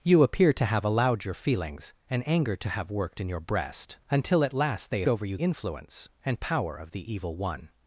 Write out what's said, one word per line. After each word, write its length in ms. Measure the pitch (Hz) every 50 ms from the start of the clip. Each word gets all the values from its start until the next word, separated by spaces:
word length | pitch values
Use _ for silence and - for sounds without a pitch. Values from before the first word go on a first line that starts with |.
| _
You 200 | 170 175 160 143
appear 280 | - - - 185 160 135
to 120 | - 131
have 180 | 104 113 104 98
allowed 420 | 104 107 110 123 131 120 104 -
your 100 | 98 90
feelings 580 | - - 151 127 95 85 78 73 - - - - _ _ _
and 180 | 127 123 127
anger 280 | 151 165 170 147 117 98
to 140 | - - 101
have 200 | - - 87 87
worked 320 | 104 104 95 85 _ -
in 80 | 98 92
your 100 | 90 85
breast, 580 | 82 - 107 95 71 69 - - - - - - _ _
until 340 | 143 143 - - 185 165 147
at 80 | 131
last 380 | 131 131 147 151 113 95 - -
they 140 | 131 101 90
over 180 | 147 120 104 107
you 120 | 98 98 92
influence 680 | 165 185 165 - - 95 78 64 - _ - - - - _ _ _
and 160 | 135 123 -
power 360 | - - 170 143 101 80 71
of 140 | - 80 80
the 220 | - 101 85 113 110
Evil 240 | 95 - 87 82
One. 320 | 87 98 92 80 - 82 - _ _ _